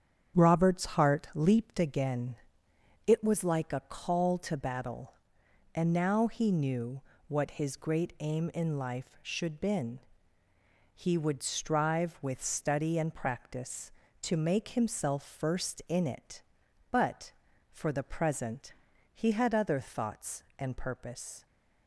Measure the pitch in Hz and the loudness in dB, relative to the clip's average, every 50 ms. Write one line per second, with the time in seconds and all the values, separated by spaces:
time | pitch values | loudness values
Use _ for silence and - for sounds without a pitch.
0 | _ _ _ _ _ _ - 175 170 165 175 165 190 190 180 - - - - - | _ _ _ _ _ _ 6 8 8 8 8 8 6 4 4 2 -6 -4 2 4
1 | 151 143 143 151 - - - 151 151 175 214 226 - - _ - 175 143 - 143 | 4 6 4 2 -2 -8 -4 2 4 6 6 4 2 -2 _ -2 -2 0 0 -2
2 | 135 135 127 123 123 123 117 - - - _ _ _ _ _ _ _ _ _ _ | 0 0 -2 -2 -4 -6 -8 -10 -18 -20 _ _ _ _ _ _ _ _ _ _
3 | _ - 226 - - 214 214 - - 175 165 160 160 - 151 135 - _ - - | _ 4 4 4 4 0 0 2 2 0 0 0 0 -2 -6 -6 -6 _ -16 -8
4 | - - 175 175 180 180 180 180 - - 165 139 - 131 127 127 123 123 117 120 | -2 0 0 2 2 2 0 -2 -4 -6 -6 -4 -4 -4 -6 -4 -6 -6 -8 -10
5 | 131 - _ _ _ _ _ _ _ _ _ _ _ _ _ 160 165 170 170 175 | -12 -16 _ _ _ _ _ _ _ _ _ _ _ _ _ 0 2 2 2 2
6 | 175 185 202 220 226 220 - - 233 214 185 160 143 135 131 123 117 120 131 135 | 2 2 2 2 2 0 0 0 2 2 4 2 2 0 0 -2 -4 -6 -8 -12
7 | - - - _ _ - 143 147 143 - - - 151 139 - - - 160 160 160 | -14 -20 -20 _ _ -2 0 0 0 0 -2 -4 -4 -4 -4 -6 -4 -2 0 0
8 | 175 - - - 151 151 156 160 165 170 - 170 170 160 151 139 131 123 123 127 | 0 -2 -6 -6 -4 -2 -2 -2 -2 -2 -2 -2 -2 0 0 -2 -4 -4 -6 -6
9 | 131 - - - - - - - 175 170 151 151 - 202 208 180 123 117 120 131 | -8 -12 -20 -16 -12 -8 -6 -4 -4 -4 -4 -4 -2 0 0 0 -2 -4 -8 -12
10 | - - - _ _ _ _ _ _ _ _ _ _ _ _ _ _ _ _ - | -16 -20 -20 _ _ _ _ _ _ _ _ _ _ _ _ _ _ _ _ -4
11 | - 180 175 165 147 156 147 131 - - - - - - 156 151 151 156 160 165 | 0 0 0 2 2 0 -2 -2 -4 -6 -6 -6 -2 0 2 2 2 2 2 0
12 | 175 170 - - - 135 131 - - - - - - 151 143 147 156 160 165 165 | 0 -2 -6 -6 -6 -6 -6 -4 -6 -6 -6 -2 0 0 0 0 0 0 0 0
13 | 156 160 - - - 135 123 - - - - 127 123 - - - - - - - | 0 -2 -4 -4 -4 -4 -4 -4 -10 -12 -10 -10 -10 -10 -12 -14 -14 -16 -20 -20
14 | - _ _ _ - - 180 156 156 165 185 220 - - - 247 233 214 - - | -20 _ _ _ -4 -2 0 0 2 2 2 0 0 -2 0 0 0 0 0 -2
15 | - 143 139 143 - - - - - 156 170 185 - - - - - - 160 180 | -2 -2 -2 -2 -6 -12 -8 -2 0 0 0 0 -2 -6 -8 -10 -6 -2 0 0
16 | 180 135 113 - _ _ - - _ _ _ _ _ _ _ _ _ _ - 247 | 0 0 -4 -8 _ _ -20 -20 _ _ _ _ _ _ _ _ _ _ 2 2
17 | 196 131 - - - - _ _ _ _ _ _ _ _ - - - 160 135 139 | 2 2 -2 -8 -18 -20 _ _ _ _ _ _ _ _ -16 -6 -4 -2 -2 -2
18 | 131 _ - - 170 156 135 - 127 113 113 139 - - - - _ _ _ _ | -6 _ -4 0 0 0 0 -2 -4 -6 -6 -8 -14 -20 -20 -20 _ _ _ _
19 | _ _ _ - - 226 208 208 247 240 220 214 208 - 156 135 - - - - | _ _ _ 0 0 0 2 2 2 2 2 0 2 2 0 -2 -2 -6 -6 -4
20 | 113 107 - - - - - - - _ _ - 135 131 123 - - 131 123 _ | -4 -4 -6 -10 -12 -12 -12 -12 -14 _ _ -8 -6 -6 -4 -4 -4 -6 -6 _
21 | - 123 120 - - - - - - _ _ _ _ _ _ _ _ | -10 -12 -12 -12 -14 -14 -16 -18 -20 _ _ _ _ _ _ _ _